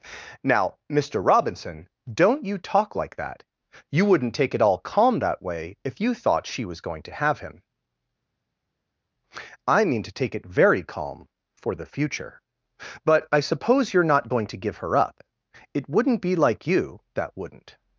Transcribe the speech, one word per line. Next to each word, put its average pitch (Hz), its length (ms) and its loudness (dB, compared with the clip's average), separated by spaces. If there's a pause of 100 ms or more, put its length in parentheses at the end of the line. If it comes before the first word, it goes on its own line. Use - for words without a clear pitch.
(420)
"Now, 110 340 2 (120)
Mister 143 320 -2
Robinson, 98 680 0 (200)
don't 220 360 2
you 196 120 -6
talk 208 380 -2
like - 220 -6
that. 69 260 -10 (480)
You 170 140 2
wouldn't 139 280 4
take 135 220 0
it 117 80 2
all 98 160 4
calm 220 400 2
that 92 240 -2
way 85 400 -8
if 131 180 -8
you 233 140 -2
thought 82 320 0
she - 180 -8
was 87 160 -10
going 80 220 -10
to - 180 -14
have 147 200 0
him." 90 240 -16 (2000)
"I 190 180 4
mean 120 160 0
to 98 100 -12
take - 220 -4
it 104 140 -8
very 139 340 4
calm 71 460 -12 (260)
for 101 220 -6
the 82 100 -12
future." - 560 -6 (640)
"But 156 260 4
I 147 100 4
suppose 233 520 0
you're 170 180 4
not 139 180 2
going 113 200 0
to 98 160 -12
give 101 140 -4
her 92 180 -2
up. - 260 0 (520)
It - 160 -6
wouldn't 233 320 2
be 180 120 0
like 139 320 2
you, 139 360 -2 (140)
that 85 200 -6
wouldn't." - 400 -14 (240)